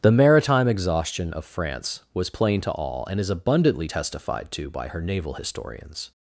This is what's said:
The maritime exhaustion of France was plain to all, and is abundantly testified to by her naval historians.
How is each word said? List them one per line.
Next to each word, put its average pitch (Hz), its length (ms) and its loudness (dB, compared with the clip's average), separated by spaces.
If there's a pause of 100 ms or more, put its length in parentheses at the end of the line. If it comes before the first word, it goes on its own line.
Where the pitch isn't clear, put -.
The 107 100 6
maritime 139 560 6
exhaustion 90 640 -2
of 80 120 -8
France - 560 -6 (140)
was 90 160 -2
plain 104 320 2
to - 100 -4
all, 64 400 -6
and 95 80 -2
is 98 120 -2
abundantly 101 580 2
testified - 680 -6
to 73 180 -8
by 64 180 -8
her - 120 -6
naval 85 340 -2
historians. - 760 -10 (200)